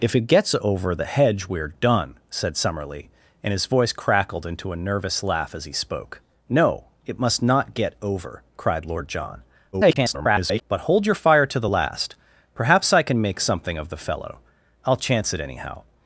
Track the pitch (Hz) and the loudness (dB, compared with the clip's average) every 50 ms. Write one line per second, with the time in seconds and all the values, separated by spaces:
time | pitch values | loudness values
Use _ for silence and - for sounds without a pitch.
0 | 117 110 - 127 113 113 160 196 208 - - - - 104 98 92 92 92 87 78 | 0 2 2 2 4 4 4 4 4 2 -2 0 2 0 0 0 0 -2 -2 -2
1 | - - - 139 143 120 107 98 92 90 95 82 78 76 - _ - 120 120 101 | -4 -2 2 2 4 4 2 -2 -4 -6 -6 -6 -6 -8 -4 _ 2 2 2 2
2 | 76 67 65 _ _ _ - - - 87 76 - - 101 82 78 73 71 73 71 | 0 -4 -12 _ _ _ -8 -6 -4 -4 -2 -2 -2 -2 -2 -4 -8 -10 -12 -14
3 | - - _ _ _ _ _ _ - 107 101 92 - - 131 127 120 113 - - | -14 -18 _ _ _ _ _ _ -4 -2 -2 -2 -2 2 2 2 2 2 -2 -4
4 | - - 107 101 95 - - 85 80 85 85 85 - 95 87 85 87 98 101 101 | 0 2 4 4 2 0 -4 -8 -6 -6 -8 -8 -8 -8 -6 -4 -4 -2 -2 -2
5 | 95 92 - - - 95 87 80 76 - - 82 78 78 71 - - - 80 71 | -2 -4 -6 -4 -2 -2 -2 -2 -2 -6 -8 -12 -12 -8 -8 -8 -6 -6 -8 -8
6 | - - - - _ _ _ _ _ _ 117 156 165 117 69 - - _ _ _ | -8 -12 -18 -20 _ _ _ _ _ _ 2 2 2 2 0 -4 -12 _ _ _
7 | _ - 107 98 127 117 - - 120 120 131 139 - - 107 117 107 - - _ | _ -10 -6 -2 -2 -2 0 2 2 2 2 2 0 -2 -2 -2 -2 -2 -2 _
8 | - 101 98 92 - 64 58 - _ _ _ - - 110 82 82 78 80 82 82 | -4 -4 -4 -4 -6 -12 -16 -16 _ _ _ -2 -2 0 0 0 -4 -4 -6 -6
9 | 73 - - 85 69 50 50 - - _ _ _ _ _ - 95 101 175 147 143 | -6 -6 -6 -8 -6 -8 -12 -18 -20 _ _ _ _ _ 0 4 4 4 6 4
10 | 127 117 - - - 113 104 101 87 - 98 - _ _ 101 95 - - 175 220 | 0 0 -2 0 2 4 4 4 2 0 -2 -4 _ _ -4 -2 2 2 2 2
11 | 202 214 196 - - 165 156 151 143 135 - 135 110 101 98 90 78 - - - | 4 2 0 2 4 6 6 6 4 2 0 -2 0 2 2 2 0 -2 -4 -8
12 | - - - _ _ _ _ _ _ _ _ - 113 123 175 190 - - 202 175 | -10 -10 -10 _ _ _ _ _ _ _ _ -2 4 4 4 4 6 4 4 4
13 | 151 - 131 117 107 101 92 - - - 101 82 - 90 85 78 73 78 82 80 | 4 4 0 2 2 0 -2 -2 -2 -2 -2 -2 -2 -6 -6 -6 -6 -8 -10 -8
14 | - - 82 69 - - - - _ _ _ _ _ _ _ _ _ 131 131 - | -6 -6 -6 -6 -8 -12 -14 -16 _ _ _ _ _ _ _ _ _ 0 0 0
15 | - - 127 110 104 - - 82 73 67 64 62 - - - - - _ _ _ | 2 0 0 0 0 -2 -4 -6 -6 -8 -10 -12 -10 -12 -12 -12 -16 _ _ _
16 | _ | _